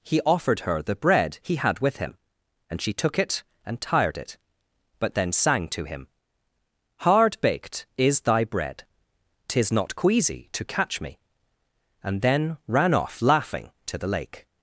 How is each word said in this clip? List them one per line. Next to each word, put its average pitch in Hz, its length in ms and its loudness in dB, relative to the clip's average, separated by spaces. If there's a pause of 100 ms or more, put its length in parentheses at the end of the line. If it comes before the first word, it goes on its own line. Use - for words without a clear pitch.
He 156 220 0
offered 156 360 2
her 80 200 -2
the 101 140 -4
bread 131 460 2
he - 160 -4
had 131 220 -2
with 135 180 -2
him, 73 200 -8 (520)
and 87 120 -6
she 107 120 -4
took - 260 0
it - 240 -2 (220)
and 113 140 -6
tired 104 380 0
it, - 200 -12 (640)
but 110 160 -2
then 92 160 0
sang 113 380 0
to - 140 -6
him: 71 240 -10 (880)
"Hard 214 440 4
baked - 440 -2 (120)
is 139 240 4
thy 113 220 2
bread, 82 400 -4 (640)
'Tis 113 240 2
not 110 240 0
queasy 175 580 0
to - 100 -6
catch - 380 -4
me," 73 180 -10 (840)
and 98 180 -2
then 147 360 2 (100)
ran 151 260 2
off - 280 -2
laughing 120 500 0 (160)
to - 100 -8
the 90 100 -6
lake. 90 400 -6 (160)